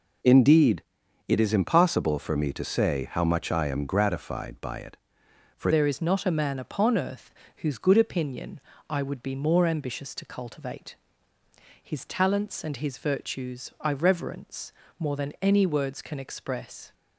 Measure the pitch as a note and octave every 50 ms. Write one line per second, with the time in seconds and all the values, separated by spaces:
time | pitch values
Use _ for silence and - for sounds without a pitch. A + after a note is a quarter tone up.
0 | _ _ _ _ - B2+ B2+ C3+ A#2 C3+ D#3 E3 D#3 B2 G2 - _ _ _ _
1 | _ _ _ _ _ - G#2+ G#2 A2 G2+ A2 G2+ F2 - - E3+ F3+ F3 - -
2 | D2+ D#2 D2+ C#2+ - - D#2 C#2+ D2 C#2+ C#2+ - D2 - - - A2 F2 D2 C#2
3 | C2 - - E2+ F2 E2 E2+ E2 - - F2+ E2 D#2 C#2+ C2+ C#2+ D2 C2+ F#2 G2
4 | G#2 G2+ E2 D#2 - - C2 G#1+ G#1 A1+ A1+ - - B1 A#1 A1 G1+ G#1 - _
5 | _ _ _ _ _ _ _ _ _ _ _ _ - - D#3+ D#3 D3 D3 C3+ -
6 | E3 E3 F#3+ F#3+ - F#3 D#3+ D#3 D3+ C#3+ C#3 C3+ B2 _ - - - A#3+ A#3+ F3+
7 | C3 B2+ B2+ - - - _ - - - _ _ - D#3 C3 - - F#3 G3 A3
8 | A3 - - F3+ D3+ C#3+ B2+ - A#2+ A#2+ C3+ C#3 _ - - - _ _ D#3 C#3+
9 | C#3 C3+ C#3+ B2+ - C3+ C3 C3+ C#3+ D#3 E3 F3+ F3 E3 D#3+ D#3 C3+ B2+ - -
10 | C#3 - - - - - - - B2 A#2 - - C3+ B2+ B2+ - _ - - _
11 | _ _ _ _ _ _ _ _ _ _ _ _ _ - - _ _ - D#3 C3+
12 | - - - - F#3 F#3+ G3+ G3+ G#3 - - - - D#3 C#3+ A#2 D3 C#3+ B2+ -
13 | - D3+ C#3+ C3 - - - C3+ B2+ B2+ B2 A#2+ - - _ _ - D#3 C#3+ C3+
14 | D#3 F3+ F#3 E3+ D3+ - - - - _ - - - - _ _ - - _ _
15 | D#3+ D3 C#3+ C#3 C#3+ C#3+ - _ F#3+ G3 G3+ G3+ G3 F3 D3 D3 C#3 C3+ C3+ -
16 | - - D3+ C3+ C3+ - - - _ - C3 A#2+ A#2+ - - - - - _ _
17 | _ _ _